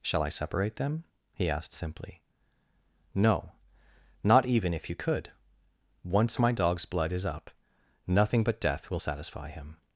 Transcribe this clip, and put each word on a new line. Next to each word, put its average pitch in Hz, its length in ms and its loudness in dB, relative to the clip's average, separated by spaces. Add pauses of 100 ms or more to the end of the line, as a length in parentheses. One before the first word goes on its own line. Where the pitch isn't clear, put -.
"Shall 80 220 -2
I 73 60 -2
separate 92 480 -4
them?" 151 260 -4 (320)
he 87 140 0
asked 76 240 -4
simply. - 480 -10 (920)
"No! 98 380 2 (720)
Not 120 240 6
even 101 260 2
if - 160 -6
you 87 60 -4
could. 120 360 -4 (720)
Once 101 360 2
my 120 120 4
dog's 90 340 0
blood 82 260 -2
is 90 140 -2
up, 76 260 -6 (560)
nothing 107 360 4
but 107 180 -2
death 71 300 -2
will 87 120 -2
satisfy - 500 -6
him." 73 280 -12 (200)